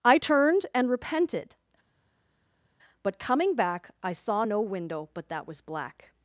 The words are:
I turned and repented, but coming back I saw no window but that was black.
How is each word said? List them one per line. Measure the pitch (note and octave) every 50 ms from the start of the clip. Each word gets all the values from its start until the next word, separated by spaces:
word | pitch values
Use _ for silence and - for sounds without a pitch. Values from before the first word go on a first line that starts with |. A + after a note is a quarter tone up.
| -
I | A#3+ C4
turned | D#4+ - - D4+ C#4 C#4+ D4+ E4+ G4 G4+ - -
and | B3+ B3+ B3
repented, | B3 B3 - - D#4+ D#4 F4 D#4 - E3+ - - - _ _ _ _ _ _ _ _ _ _ _ _ _ _ _ _ _ _ _ _ _ _ _ _ _ - _ _ _ _
but | G3+ F#3+ _
coming | - - B3+ C#4+ F4+ G4 F4
back | A#3+ G3 F3+ F3 F3 - - _ _
I | - F#3
saw | F3 - - A3+ G#3 G#3
no | A3+ G#3+ G#3 G#3
window | A3+ G3+ F#3+ F3+ E3+ D#3+ E3 D3+ D#3 D3+ _
but | F3 D#3+
that | _ E3 D3+ -
was | - D#3 -
black. | _ - D#3+ D#3 C3+ B2+ - - - - _ _